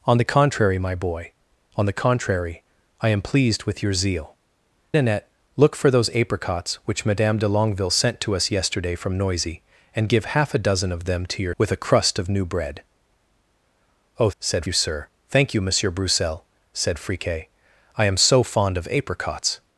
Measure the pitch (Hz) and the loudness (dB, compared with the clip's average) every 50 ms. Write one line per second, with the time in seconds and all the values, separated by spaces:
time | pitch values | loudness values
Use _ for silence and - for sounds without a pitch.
0 | _ - 120 120 117 - - 143 143 143 - - 110 98 95 92 92 92 92 90 | _ 4 4 4 2 2 4 4 4 4 4 2 2 2 2 0 -2 -4 -4 -4
1 | 95 90 82 82 85 - _ _ _ _ _ _ _ _ _ - 101 104 - - | -4 -4 -4 -6 -10 -14 _ _ _ _ _ _ _ _ _ 0 0 0 0 0
2 | - 127 123 123 - - 98 90 87 85 82 - _ _ _ _ _ _ _ _ | 0 2 2 2 0 -2 -2 -2 -2 -6 -8 -12 _ _ _ _ _ _ _ _
3 | - 113 107 101 - - - 139 135 117 107 - - 107 101 - - 101 98 90 | 0 0 0 0 0 0 2 4 4 4 2 0 -2 -6 -4 -2 -2 -2 0 0
4 | 95 98 90 80 76 - _ _ _ _ _ _ _ _ _ _ _ _ - 156 | 0 0 -2 -2 -6 -10 _ _ _ _ _ _ _ _ _ _ _ _ 0 2
5 | 131 117 104 98 - _ _ _ _ _ _ - 143 151 - - - 143 127 123 | 2 2 0 -2 -4 _ _ _ _ _ _ 4 4 4 4 2 2 4 4 4
6 | 113 - - 120 113 - - - - - 90 87 - - - - _ - 104 - | 2 2 0 0 0 0 -2 -4 -4 -4 -4 -4 -4 -8 -10 -8 _ -6 -6 -2
7 | - 110 101 107 107 107 110 107 110 101 101 104 110 110 101 95 98 90 - - | -2 -2 0 2 2 2 2 2 0 0 2 2 2 0 0 -2 -2 0 0 0
8 | - 123 - - - 117 98 90 - - 104 98 90 - - 98 87 87 87 - | 0 0 -2 -2 -2 -2 -2 -2 0 0 -2 -2 -2 -2 -4 -4 -4 -4 -6 -4
9 | - 101 92 92 101 95 90 85 - 87 82 - _ _ _ _ _ _ _ 110 | -4 -4 -2 0 0 0 -2 -2 -4 -6 -8 -10 _ _ _ _ _ _ _ -2
10 | 110 101 117 113 - - - 147 151 - - 113 101 104 98 90 98 92 90 85 | 0 2 2 0 0 0 0 0 0 0 -2 -2 0 0 0 0 0 -2 -4 -4
11 | 87 92 90 87 90 - - - 95 87 87 - 113 - - - - - 135 113 | -4 -2 -2 -2 -4 -6 -6 -4 -4 -4 0 0 0 0 0 -4 2 2 2 4
12 | - - - - 90 90 98 98 95 85 - 87 78 71 71 - _ _ _ _ | 4 2 -2 -2 -2 0 0 -2 -2 -2 -2 -4 -4 -4 -8 -12 _ _ _ _
13 | _ _ _ _ _ _ _ _ _ _ _ _ _ _ _ _ _ _ _ _ | _ _ _ _ _ _ _ _ _ _ _ _ _ _ _ _ _ _ _ _
14 | _ _ _ - 120 101 - _ - - - 90 80 95 87 - - - 78 73 | _ _ _ 0 0 0 0 _ -6 -4 -4 -2 -2 -2 -2 -2 -2 -2 -4 -6
15 | 73 _ _ _ _ _ - 135 143 - - 107 95 95 92 - - 98 85 95 | -8 _ _ _ _ _ 2 2 2 2 0 0 0 0 0 0 -2 -2 -2 -2
16 | 95 90 - - 92 80 80 87 _ _ _ _ _ _ _ - - 101 90 - | -2 -2 0 0 -2 -2 -4 -8 _ _ _ _ _ _ _ -4 -2 -2 -4 -4
17 | - - 95 - - 95 85 80 - _ _ _ _ _ _ _ _ _ _ - | -4 -6 -6 -4 -4 -6 -6 -6 -8 _ _ _ _ _ _ _ _ _ _ 0
18 | 110 101 95 92 - - 135 127 117 - - 110 101 98 92 90 85 - 107 143 | 2 2 4 2 4 6 6 4 4 2 2 2 2 2 0 -2 -4 -2 -4 -4
19 | - - 90 - - - 78 - - - - - _ _ _ | -2 -4 -6 -6 -6 -8 -8 -4 -6 -6 -6 -6 _ _ _